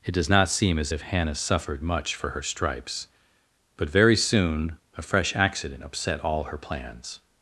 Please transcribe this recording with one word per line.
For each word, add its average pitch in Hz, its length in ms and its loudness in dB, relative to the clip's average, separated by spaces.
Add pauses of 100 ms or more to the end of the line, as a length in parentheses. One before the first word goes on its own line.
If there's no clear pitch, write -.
It 90 100 -4
does 85 160 0
not 98 200 6
seem 90 300 2
as 76 140 -2
if 78 120 -4
Hannah 80 340 -2
suffered 76 460 -2
much 82 340 -4
for - 140 -6
her - 120 -8
stripes, - 680 -6 (680)
but 80 140 -2
very 104 260 8
soon 82 640 2 (180)
a 92 60 -10
fresh - 340 0
accident 78 480 -2
upset 78 360 -6
all 78 240 -2
her 76 140 -8
plans. 62 640 -12 (220)